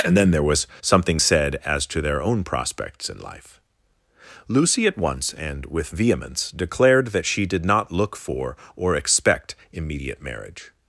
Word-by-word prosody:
And - - +4
then 100 -3 +6
there 75 -3 +2
was 75 0 +2
something 90 -3 +3
said 70 -2 +4
as 75 -1 -2
to 80 - -4
their 75 0 -2
own 110 -2 -1
prospects 85 - -5
in - - -14
life. - - -18 0.9
Lucy 170 - +4
at 195 - 0
once 70 -1 -2
and 70 -3 -9
with - - -5
vehemence - - -1
declared 130 0 +3
that 105 - -2
she 100 -2 0
did 90 -1 -3
not 100 -1 +1
look 100 +4 -2
for 65 +1 -7 0.2
or 90 0 -1
expect - - +2 0.2
immediate 75 -4 -8
marriage. - - -13
85 Hz, 165 wpm, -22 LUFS, 75-105 Hz, 0.9 s, then